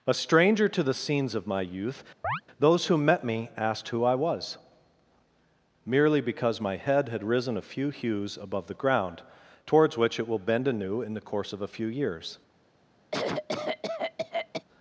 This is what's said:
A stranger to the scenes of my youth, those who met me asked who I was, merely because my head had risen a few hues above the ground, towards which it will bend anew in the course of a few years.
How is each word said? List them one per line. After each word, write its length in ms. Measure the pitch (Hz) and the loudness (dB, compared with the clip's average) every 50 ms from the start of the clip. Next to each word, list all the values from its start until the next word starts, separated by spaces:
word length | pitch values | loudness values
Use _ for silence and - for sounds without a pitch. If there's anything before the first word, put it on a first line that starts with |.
| _ | _
A 80 | 135 127 | 0 0
stranger 520 | - - - 165 160 175 196 226 202 214 | 0 2 4 6 6 8 6 6 4 2
to 140 | 196 - 190 | 2 2 2
the 140 | 160 131 127 | 0 0 0
scenes 400 | - - - 147 143 135 123 104 | -2 -2 -2 0 0 0 0 -2
of 100 | 110 90 | -4 -2
my 160 | 104 95 98 | -2 -2 -2
youth, 420 | 95 87 90 95 98 117 143 - - - - _ - - 1077 - _ - - _ | -2 -4 -4 -4 -4 -6 -6 -8 -16 -20 -18 _ -6 -4 -4 -6 _ -16 -2 _
those 280 | 135 151 170 175 - | 4 6 6 4 4
who 120 | - 180 151 | 2 2 4
met 260 | 147 147 175 - - | 6 4 4 2 2
me 240 | 120 113 113 113 - - | -4 -2 -4 -4 -8 -6
asked 320 | - 110 110 110 - - - | -2 -2 -2 -2 -2 -6 -4
who 160 | 123 117 120 | -2 0 2
I 100 | 123 127 | 2 2
was, 440 | 131 151 170 143 95 92 - - - - _ _ _ _ _ _ _ _ _ _ _ _ _ _ _ _ _ _ _ _ _ _ _ _ | 2 0 -2 -2 -4 -6 -10 -14 -16 -18 _ _ _ _ _ _ _ _ _ _ _ _ _ _ _ _ _ _ _ _ _ _ _ _
merely 340 | 104 123 139 147 156 151 147 | 0 4 4 6 6 4 4
because 400 | 123 120 - - 127 117 110 - | 2 0 -4 0 0 0 0 0
my 160 | 110 98 95 | -2 -2 -2
head 320 | 90 - 143 139 143 139 120 | -2 0 2 2 2 2 0
had 140 | 117 101 | -4 -4
risen 340 | 101 107 120 127 120 131 117 | 0 0 0 0 0 -2 -4
a 60 | 95 | -4
few 260 | - - - 131 139 147 | -6 -8 -6 -4 -4 -4
hues 480 | 139 - - 117 107 101 101 101 - | -4 -4 -2 -2 -2 -2 -4 -6 -8
above 300 | - 101 95 101 98 90 | -12 -10 -6 -6 -6 -6
the 80 | - 95 | -6 -10
ground, 480 | - - 135 131 117 95 90 85 80 - - - - - - - _ _ | -2 0 2 2 2 0 -2 -6 -12 -18 -20 -20 -20 -20 -20 -20 _ _
towards 320 | - 151 156 156 151 - | 4 6 6 6 6 4
which 220 | 113 117 113 - - | 2 2 2 2 -2
it 100 | 113 117 | -4 -2
will 100 | 113 107 | -4 -2
bend 280 | 92 117 113 120 131 | 0 0 0 2 2
anew 340 | 139 123 107 98 95 101 120 | 0 -2 -2 -4 -4 -4 -4
in 140 | 117 107 107 | -4 -6 -8
the 80 | 104 | -10
course 320 | - - - 104 95 - - | -8 -4 -4 -4 -4 -4 -6
of 80 | 95 | -8
a 40 | 101 | -8
few 200 | 95 - - 110 | -8 -6 -6 -6
years. 500 | 113 117 139 143 110 85 82 87 - - - _ _ _ _ _ _ _ _ _ _ _ _ _ _ - - - - - 605 - - - 587 605 605 - - - - 659 622 - 659 _ - 640 - - 679 640 _ - - _ _ _ _ | -4 -2 -2 -2 -2 -2 -6 -10 -12 -14 -14 _ _ _ _ _ _ _ _ _ _ _ _ _ _ -4 -4 -2 -2 -4 -4 -4 -6 -6 -6 -4 -6 -6 -6 -6 -8 -6 -4 -6 -8 _ -8 -8 -6 -4 -6 -6 _ -12 -14 _ _ _ _